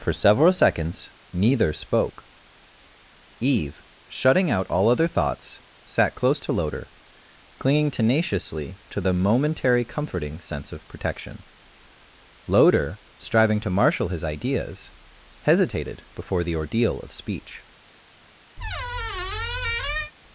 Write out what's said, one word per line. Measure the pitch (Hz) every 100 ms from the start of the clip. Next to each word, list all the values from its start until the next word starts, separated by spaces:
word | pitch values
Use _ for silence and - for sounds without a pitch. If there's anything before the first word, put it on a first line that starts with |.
For | -
several | - 104 110 165
seconds | 185 110 - 80 - - - -
neither | 87 107 127 85
spoke. | 76 - 117 73 - - - - - - - - - - - - -
Eve, | 131 123 71 - - - -
shutting | - 131 131 180
out | 101 95
all | 87 104
other | 123
thoughts, | 165 - 71 64 - - - -
sat | - - 101
close | - 127 147
to | -
Loder, | 110 76 69 - - - - - - - -
clinging | 131 151 151
tenaciously | - 113 139 170 92 - 78 71 95 -
to | -
the | 92
momentary | 90 95 120 151 156 131 123
comforting | 120 - 147 85 73 78
sense | - 73 71
of | 78 -
protection; | - 82 - - 104 - - - - - - - - - - -
Loder, | 98 160 127 73 98 - -
striving | - 113 110 107
to | 107
marshal | 92 131 165 90
his | 87
ideas, | 78 78 127 123 60 - - - - - - -
hesitated | - 180 165 87 73 - - -
before | - 92
the | 85 82
ordeal | 78 113 110 67
of | -
speech. | - - 87 - - - - - - - - - - - - 880 659 494 466 453 - 370 427 466 494 480 480 554 622 605 - -